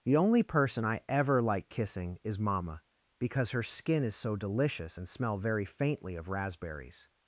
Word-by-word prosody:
The 135 +5 +5
only 220 +8 +7
person 140 - +2
I 110 0 0
ever 135 -2 +4
like 105 -5 0
kissing 95 -5 -4
is 105 -2 -4
Mama, 90 -6 -1 0.4
because 125 -1 0
her 120 - 0
skin 155 +6 +1
is 110 -4 -1
so 110 -3 -2
delicious 100 - -1
and 90 +1 -6
smell 110 +1 -1
very 110 0 0
faintly 140 -5 -2
of 85 +2 -10
raspberries. 85 -8 -6
110 Hz, 175 wpm, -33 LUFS, 95-130 Hz, 0.4 s, only